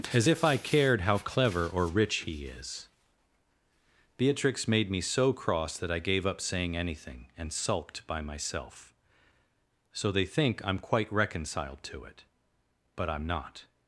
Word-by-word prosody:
As 120 +5 +6
if 165 0 +5
I 155 -5 +6
cared 135 -6 +4
how 100 +2 +3
clever 100 -7 +1
or 90 +1 0
rich 105 +5 +2
he 75 -4 -8
is! 65 -1 -10 1.3
Beatrix 140 0 +2
made 110 -3 +3
me 95 -1 0
so 130 +9 +3
cross 80 - -2
that 90 - -5
I 85 - 0
gave 95 +2 +1
up 95 -2 -1
saying 90 -2 -1
anything 80 -8 -7
and 80 -1 -8
sulked - - -3
by 80 - -5
myself. 75 -4 -7 1.0
So 105 - -1
they 95 -1 +2
think 110 - 0
I'm 95 -1 0
quite 110 -2 0
reconciled 105 -6 -2
to - - -11
it, - - -20 0.7
but 90 - -3
I'm 75 -1 -4
not." 85 +1 -6
95 Hz, 155 wpm, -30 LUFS, 85-110 Hz, 1.3 s, As